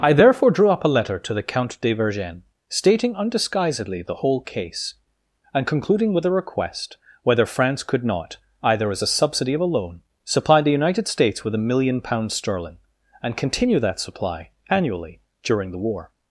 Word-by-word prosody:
I 145 0 +7
therefore 255 - +8
drew 200 +2 +5
up 180 - 0
a 160 - +4
letter 120 -5 0
to - - -6
the 105 -1 -3
Count 125 -2 -3
De 115 -3 +1
Vergennes, 100 -6 -4 0.3
stating 225 +5 +3
undisguisedly 180 - -2
the 90 - -7
whole 135 -1 0
case, 85 -9 -7 0.6
and 135 -2 0
concluding 200 +9 +1
with 170 -2 0
a 180 - +2
request 185 -1 -4 0.2
whether 120 -2 +4
France 130 +7 0
could 130 -2 -2
not, 100 -9 -4 0.3
either 110 -1 +2
as 95 -1 -3
a - - +3
subsidy 150 -3 +1
of 150 - -1
a - - +2
loan, 90 - -3 0.3
supply 155 0 +5
the 150 -1 +2
United 170 +9 +1
States 105 - +1
with 110 - -4
a 110 - -1
million 125 +2 +1
pounds 110 -3 -3
sterling, 85 -5 -4 0.4
and 120 -1 -5
continue 215 - +1
that - - -2
supply, - - -6 0.2
annually, 145 - -1 0.2
during 100 -3 -1
the 90 0 -10
war. 110 0 -5
130 Hz, 180 wpm, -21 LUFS, 110-175 Hz, 0.6 s, therefore